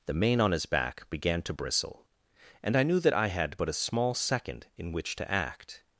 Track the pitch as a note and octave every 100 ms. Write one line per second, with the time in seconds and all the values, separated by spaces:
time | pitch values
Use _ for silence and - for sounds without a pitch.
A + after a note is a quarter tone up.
0 | - D#2 A2 A#2+ G#2+ E2 - D2+ B1+ -
1 | - D#2 F2 E2+ - D#2 C2+ - - -
2 | _ _ _ _ - - - C3 C#3+ F3+
3 | D#3+ - G#2+ F2 D2+ - D#2+ - - A#2
4 | B2 B2 - - - A#1 - - F2 E2
5 | - - - G2 D#2 - - - _